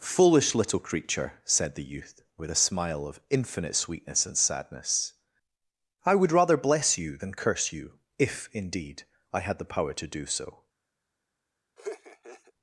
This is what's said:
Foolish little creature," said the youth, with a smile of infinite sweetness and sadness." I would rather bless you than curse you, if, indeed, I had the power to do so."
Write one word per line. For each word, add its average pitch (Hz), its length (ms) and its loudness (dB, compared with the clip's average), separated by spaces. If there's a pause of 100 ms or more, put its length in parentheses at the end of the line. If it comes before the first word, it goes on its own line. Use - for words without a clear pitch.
Foolish 170 520 6
little 107 240 2
creature," - 540 -4 (120)
said 78 300 0
the 76 80 -8
youth, 69 400 -12 (120)
with 78 140 -10
a 80 160 2
smile 85 400 -2
of 71 240 -12
infinite 117 460 -2
sweetness - 500 -2
and 69 100 -12
sadness." - 800 -2 (920)
I 185 100 6
would 185 160 4
rather 170 260 6
bless 143 400 2
you 78 200 -8
than 95 180 -8
curse - 360 0
you, 76 280 -12 (180)
if, - 340 0
indeed, 87 520 -8 (280)
I - 100 -2
had 95 180 -6
the - 120 -10
power 76 220 -2
to 80 140 -8
do 73 180 -8
so." - 380 -8 (2000)